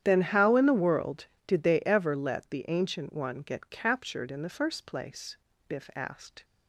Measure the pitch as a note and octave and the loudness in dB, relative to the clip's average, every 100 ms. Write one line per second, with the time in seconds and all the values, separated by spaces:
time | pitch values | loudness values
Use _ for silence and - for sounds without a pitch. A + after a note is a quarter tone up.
0 | - F#3 E3+ G3+ G#3 B3 C#4 B3 F3 D#3 | 6 4 4 4 6 6 6 4 4 2
1 | - C#3+ - _ - F3+ E3+ D#3+ - G#3 | -2 -8 -14 _ -2 2 4 2 2 0
2 | E3 C#3+ C#3 B2 _ C#3 - E3+ F#3 - | 0 -2 -4 -6 _ -10 -4 -2 -2 -4
3 | C#3+ D3+ C3 B2 D3 B2+ - - - B3+ | -8 -6 -6 -8 -8 -10 -10 -4 -2 -2
4 | - - B2 C#3 E3 - D4+ - - C#3 | -4 -8 -8 -8 -10 -4 -4 -4 -10 -10
5 | B2 - - - _ _ _ C#3+ - - | -10 -14 -16 -18 _ _ _ -10 -8 -8
6 | C3+ - - - _ _ | -8 -10 -20 -20 _ _